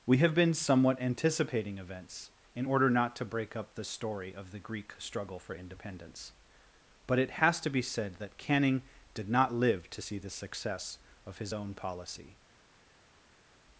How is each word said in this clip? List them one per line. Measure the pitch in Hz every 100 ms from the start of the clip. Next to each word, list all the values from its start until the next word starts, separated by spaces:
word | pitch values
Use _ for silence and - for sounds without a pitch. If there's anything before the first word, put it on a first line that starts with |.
We | - 127
have | 165
been | 156 170
somewhat | 156 - 131 131 127
anticipating | 127 120 160 - 151 117 101 98
events | 92 92 90 - - _ _
in | -
order | 135 135 131
not | 120 120 -
to | 107
break | 113 107 113
up | 101 -
the |
story | - - 110 101 92
of | 92 92
the | 98
Greek | 92 110 101 -
struggle | - 113 101 92
for | -
independence, | 90 90 90 104 92 85 - - - _ - - _ _ _ -
but | 127
it | 127
has | - 175 170
to | 151
be | 135
said | 120 - 101 92
that | 101 -
Canning | - 143 135 131 - - -
did | - 101
not | 120 131
live | 120 123 95 -
to | -
see | - 104
the | 95
success | - 98 - 113 92 - - - -
of | - -
his | 104
own | 107 101
policy. | 95 92 90 87 - - - _ _ _ _ _ _ _ _ _ _ _ _ _